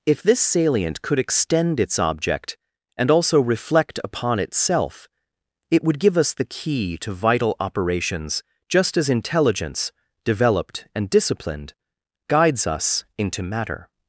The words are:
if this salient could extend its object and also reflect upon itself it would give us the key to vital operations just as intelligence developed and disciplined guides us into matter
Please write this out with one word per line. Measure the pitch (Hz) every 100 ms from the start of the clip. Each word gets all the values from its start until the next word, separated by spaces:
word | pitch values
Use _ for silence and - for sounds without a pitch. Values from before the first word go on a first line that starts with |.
if | - 147
this | 196 254
salient | - 180 160 120 85 78
could | - 131
extend | - - - 165 170 143
its | 95 -
object | 82 80 - 76 - - _ _ _ -
and | 127
also | 160 170 156
reflect | 120 113 - 160 156 -
upon | - - 120 110
itself | 92 - - 170 76 - - _ _ _ _ _ _
it | 165
would | 160 143
give | 196 175
us | 151
the | - 127
key | - 160 139 92 82
to | -
vital | 90 113 120 117 -
operations | 95 - 87 90 - 85 78 - _ _ _
just | 180 185 175
as | 139
intelligence | 120 - 165 139 98 78 - - _ _ _
developed | - 104 120 95 - - -
and | 107 101
disciplined | 208 - - - 76 73 _ _ _ _ _ -
guides | 147 165 123 -
us | 78 - - - -
into | 98 95
matter | 90 110 110 76 85 _